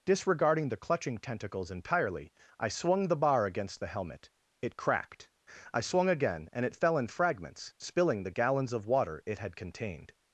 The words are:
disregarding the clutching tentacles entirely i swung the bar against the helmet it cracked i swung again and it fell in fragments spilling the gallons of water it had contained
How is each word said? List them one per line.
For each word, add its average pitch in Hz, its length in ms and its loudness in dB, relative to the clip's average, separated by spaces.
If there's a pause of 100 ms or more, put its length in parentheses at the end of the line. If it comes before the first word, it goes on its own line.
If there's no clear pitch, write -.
disregarding 160 640 4
the 110 80 -2
clutching 151 420 -2
tentacles 98 500 -6
entirely 92 640 -2 (280)
i 113 100 0
swung 185 380 2
the 165 80 4
bar 139 300 4
against 98 340 -4
the - 80 -6
helmet 90 440 -8 (300)
it 120 140 -4
cracked - 540 -2 (440)
i 120 80 2
swung 185 280 2
again 107 440 0
and 123 120 -2
it - 100 -4
fell 165 220 4
in 123 100 0
fragments 107 680 -4
spilling 143 460 0
the 92 80 -6
gallons 123 420 0
of 107 140 -4
water 104 400 0
it 104 120 -4
had 98 180 -10
contained 87 580 -10 (200)